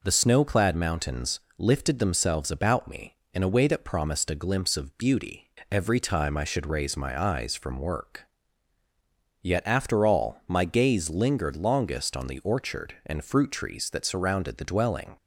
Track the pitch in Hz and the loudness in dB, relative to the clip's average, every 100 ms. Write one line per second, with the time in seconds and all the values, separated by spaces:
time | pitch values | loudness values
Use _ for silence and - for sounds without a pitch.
0 | 98 - 120 127 147 117 101 82 85 82 | 2 2 6 6 6 4 4 2 0 -2
1 | - 62 62 - _ - 104 139 - 131 | -4 -4 -4 -6 _ -2 2 2 2 2
2 | 101 85 92 80 - 80 104 123 - - | 2 2 0 0 -2 0 2 2 -2 -14
3 | - _ _ 92 95 113 143 151 - 87 | -16 _ _ -2 2 4 4 0 -2 -2
4 | 76 76 - 73 90 95 90 - 69 _ | -2 -2 -4 -4 -2 0 0 -4 -6 _
5 | 120 131 - - _ - - 101 90 123 | 0 0 -2 -14 _ -20 -2 -2 2 0
6 | - 85 73 73 73 - 73 76 69 - | 2 0 0 0 -2 -4 -2 -2 -2 -4
7 | 67 65 98 71 55 - - 65 80 82 | -4 -2 -2 -2 -4 -6 -6 -6 -4 -4
8 | - - _ _ _ _ _ _ _ _ | -8 -20 _ _ _ _ _ _ _ _
9 | _ _ _ _ 90 87 - 123 - 107 | _ _ _ _ -2 0 2 -2 2 4
10 | 107 92 55 - - 90 87 117 131 110 | 4 4 0 -8 -2 0 2 2 4 2
11 | 78 82 123 139 78 73 101 135 110 64 | 0 0 0 0 -2 -2 0 0 0 -4
12 | - - 65 67 95 123 - - - - | -4 -6 -6 -6 -2 -2 -2 -8 -10 -14
13 | - 78 - 135 143 - - - - - | -8 -8 0 2 2 -4 -8 -8 -6 -4
14 | - 95 92 98 90 57 - 95 117 87 | -4 -2 0 0 -4 -8 -2 0 0 -2
15 | - - | -8 -16